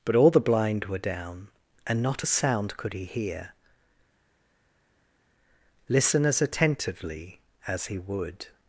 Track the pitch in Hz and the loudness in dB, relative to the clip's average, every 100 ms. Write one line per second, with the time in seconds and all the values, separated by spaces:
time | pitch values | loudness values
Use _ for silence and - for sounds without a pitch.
0 | - 117 151 160 120 113 110 107 95 95 | 2 6 8 6 4 2 2 -2 -4 -6
1 | 98 90 87 87 101 _ _ _ - 117 | -4 -6 -10 -12 -18 _ _ _ -4 0
2 | 127 139 - - 143 113 104 - 107 95 | 0 -2 -2 0 2 0 -2 -6 -8 -6
3 | 92 120 104 85 85 _ _ _ _ _ | -6 -4 -4 -6 -12 _ _ _ _ _
4 | _ _ _ _ _ _ _ _ _ _ | _ _ _ _ _ _ _ _ _ _
5 | _ _ _ _ _ _ _ _ - 127 | _ _ _ _ _ _ _ _ 2 2
6 | - 151 147 139 151 - 160 143 - 90 | 4 2 2 2 -2 2 0 0 -6 -6
7 | 85 78 87 - _ _ - 92 - 95 | -10 -10 -12 -18 _ _ -6 -6 -4 -8
8 | 92 98 82 87 - _ | -6 -6 -6 -10 -20 _